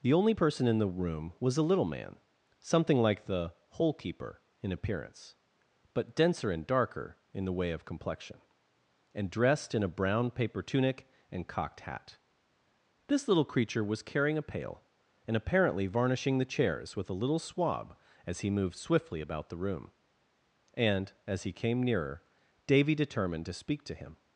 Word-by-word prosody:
The 125 - +4
only 200 +7 +6
person 150 - +3
in 115 -1 +4
the 105 - +3
room 85 -3 -4
was 130 0 +2
a 160 - +5
little 180 +2 +4
man, - - -7 0.4
something 165 -5 +4
like 105 -4 +3
the 85 -3 -3 0.2
Hole 160 -2 +2
keeper 90 -9 -10 0.2
in - - -3
appearance, - - -7 0.6
but 120 - -3
denser 160 -8 +3
and 80 -3 -4
darker - - 0 0.2
in 95 - -4
the 95 - -2
way 90 -1 -1
of 80 - -6
complexion, - - -8 0.7
and 100 -2 -4
dressed 125 - +2
in 110 - +2
a 100 - +1
brown 100 +8 +1
paper 120 -2 -3
tunic 130 -1 +1 0.2
and - - -7
cocked - - -5
hat. - - -11 0.9
This 285 -3 +2
little 165 -7 +6
creature 115 -3 0
was 105 +1 -2
carrying 145 +6 +1
a - - -3
pail, - - -9 0.4
and 110 0 +1
apparently 160 - +3
varnishing 125 +6 +2
the 130 - +3
chairs 130 - -1
with - - -5
a 95 - -4
little 145 +7 +1
swab 170 0 -3 0.3
as - - -6
he 100 - -1
moved 95 -3 0
swiftly 165 - 0
about 75 0 -7
the 90 - -9
room; 95 0 -5 0.8
and, 100 -4 +2
as 95 -2 -4
he 95 - -4
came 115 +6 0
nearer, 90 - -1 0.4
Davy 140 +3 +6
determined 95 - -1
to 90 - -6
speak 145 - -4
to - - -8
him. - - -16
115 Hz, 170 wpm, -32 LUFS, 95-150 Hz, 0.9 s, only